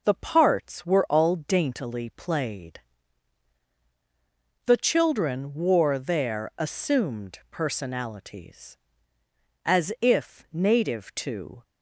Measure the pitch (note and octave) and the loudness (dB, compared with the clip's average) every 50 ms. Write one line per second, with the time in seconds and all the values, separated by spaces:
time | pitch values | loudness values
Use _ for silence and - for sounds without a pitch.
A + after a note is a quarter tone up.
0 | _ - G3 _ - - - E4 D4+ G3 A#2 G2 _ - - - - E3+ F#3 G3 | _ 0 0 _ -6 0 4 4 6 6 4 0 _ -10 -18 -12 -2 2 2 2
1 | - - - D#3 D#3+ E3+ F3+ E3+ D3 - F#3+ F#3 E3 C3+ B2 - C#3+ A#2+ A#2 A#2+ | 2 2 2 4 4 4 0 -2 -2 0 0 2 2 0 -4 -6 -8 -6 -6 -6
2 | A#2+ A#2 _ - - - E3+ D3 C3+ A2+ G#2 F#2+ E2+ E2 _ - _ _ _ _ | -6 -8 _ -12 -6 -2 -2 -2 -2 -4 -6 -10 -12 -16 _ -20 _ _ _ _
3 | _ _ _ _ _ _ _ _ _ _ _ _ _ _ _ _ _ _ _ _ | _ _ _ _ _ _ _ _ _ _ _ _ _ _ _ _ _ _ _ _
4 | _ _ _ _ _ _ _ _ _ _ _ _ _ - A#3+ A#3+ - - - E4 | _ _ _ _ _ _ _ _ _ _ _ _ _ 2 4 4 4 0 2 2
5 | E4 D#4+ C#4+ A#3 F3 C#3 B2+ C3 C3+ C#3+ C#3+ D3+ E3+ F3+ F#3+ F3 D#3+ D3 C#3 C3 | 2 2 2 2 0 0 0 -4 -6 -8 -6 -2 2 4 4 4 4 4 2 0
6 | C3 D3 F3 D#3 C3 A#2+ A2 G#2+ A2 - _ - D#3 - - - - - C#4+ C4+ | -2 -2 0 0 0 0 -2 -4 -4 -6 _ -6 -6 -6 -6 -10 -2 0 2 2
7 | G#3 C#3+ A#2 G#2+ G2+ F#2+ - - _ _ - - E3 C#3+ - - C#3+ B2+ B2+ B2+ | 2 0 -4 -6 -8 -10 -14 -18 _ _ -6 -4 -4 -2 -2 -4 -6 -6 -6 -6
8 | B2 A2+ G#2+ G2+ _ - - F#2+ E2+ F2 E2+ - - - - _ _ _ _ _ | -6 -6 -10 -12 _ -14 -16 -14 -16 -16 -20 -20 -20 -20 -20 _ _ _ _ _
9 | _ _ _ _ _ _ _ _ _ _ _ _ _ - F3+ F3+ D#3 E3 G#3+ _ | _ _ _ _ _ _ _ _ _ _ _ _ _ 2 2 2 2 -2 -4 _
10 | - B3 A3+ D3+ - - - - - _ - D#3+ F#3 G3+ A3+ A#3+ G#3+ D3+ A#2+ G#2+ | 4 4 4 4 0 -6 -20 -20 -20 _ -4 -2 2 2 2 2 2 0 -4 -6
11 | G2 - _ - - C#3+ A#2 G2+ E2 - - A#2+ _ _ _ _ | -8 -10 _ -8 -6 -6 -6 -6 -8 -10 -14 -18 _ _ _ _